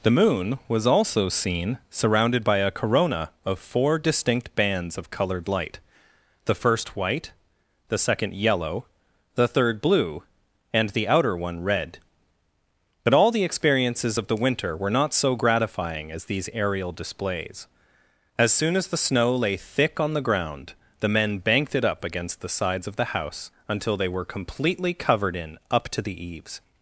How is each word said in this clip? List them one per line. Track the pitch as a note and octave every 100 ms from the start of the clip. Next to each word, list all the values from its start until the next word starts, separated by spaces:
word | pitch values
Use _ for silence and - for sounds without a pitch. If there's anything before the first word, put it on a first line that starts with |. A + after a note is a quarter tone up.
The | G#2+
moon | C3 G#3+ A2 F#2 C3 -
was | A2+ A2+
also | E3+ A3 - F#2+
seen | - G2 F2 F2+ B2 _
surrounded | - A2 G#2+ A#2 A#2+
by | G#2+ G2+
a | G2
corona | - A2 B2 F3 F2 D#2+ _
of | - F#2+
four | - B2 C#3 D#3+
distinct | D#3+ D3+ - A#2+ -
bands | - G2+ F#2 F2 F2
of | E2
coloured | - F#2+ F#2 F2
light, | F#2+ E2 - _ _ _ _ _ _
the | -
first | G2+ B2 A2+ -
white, | - F#2 C#3+ - _ _ _ _ _ _
the | G#2+
second | - G#2 G2+
yellow, | F#2 A2 F#2+ D#2 F#2+ - _ _ _ _
the | - A#2+
third | - A#2+ G#2+
blue, | D#3 F#3+ F2 D2 _ _ _ _ _
and | A2+ G#2+
the | A2 G#2
outer | D3+ C3+ F2
one | F2 E2+
red. | F#2 G2 D#2+ - _ _ _ _ _ _ _ _ _ _
But | -
all | C#3 G#3+
the | A3
experiences | F#3 - D#3 C3+ B2 A#2 A#2+ A2
of | G2+
the | A2
winter | B2+ A#2+ F#2
were | D#2+ G2
not | B2 D3
so | - C#3 B2
gratifying | A#2+ A2+ A2 - E2+ D#2 D#2
as | E2 -
these | G2 F2
aerial | A2+ G2+ G2 F2+
displays. | E2 - - G2 F2 - - - _ _ _ _ _ _ -
As | A#2
soon | - D#3+ F#3
as | -
the | E3
snow | - B2+ A#2+ B2+
lay | A2 F#2+
thick | - - D3+ -
on | D3+
the | D3+
ground | B2 G2 E2 C#2+ - - _ _
the | G#2+
men | G#2+ G#2+ G2+
banked | G2 B2 D3 C#3
it |
up | A2+ D#2+
against | F2 F2 F2 -
the | -
sides | - F#2+ F#2 -
of | -
the | B2
house | G2 D2 - - _ -
until | G#2 A2+ G2+
they | F#2
were | F#2 F2+
completely | G2+ F2+ - D#3 F#3 F3+
covered | F3 - A2+ G2 F2
in | D#2+ D#2+ _
up | A#2+ -
to | -
the | G2+ E2+
eaves. | F2 D#2+ - - _ _